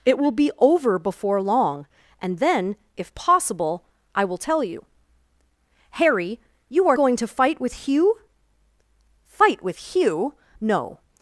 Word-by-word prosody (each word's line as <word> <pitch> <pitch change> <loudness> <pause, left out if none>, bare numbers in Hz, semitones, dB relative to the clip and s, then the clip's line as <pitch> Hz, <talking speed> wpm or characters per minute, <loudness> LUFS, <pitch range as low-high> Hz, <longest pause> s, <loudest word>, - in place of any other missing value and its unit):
It 260 +1 +5
will 290 +1 +2
be 290 +1 +1
over 255 - +4
before 200 +1 -2
long, 195 - 0 0.4
and 185 -1 -5
then, 205 - +1 0.2
if - - -10
possible, 180 - +1 0.3
I 200 - +2
will 180 -2 -7
tell 320 +1 -1
you." - - -8 1.1
"Harry, 235 - +1 0.3
you 355 +7 +3
are 285 - +5
going 260 -3 +3
to 230 0 -4
fight 260 +7 +1
with 245 - -6
Hugh?" 355 +11 +3 1.1
"Fight 420 -3 +3
with 180 -3 -5
Hugh! 370 -7 -1 0.3
no. 210 -6 -2
255 Hz, 140 wpm, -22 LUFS, 195-315 Hz, 1.1 s, It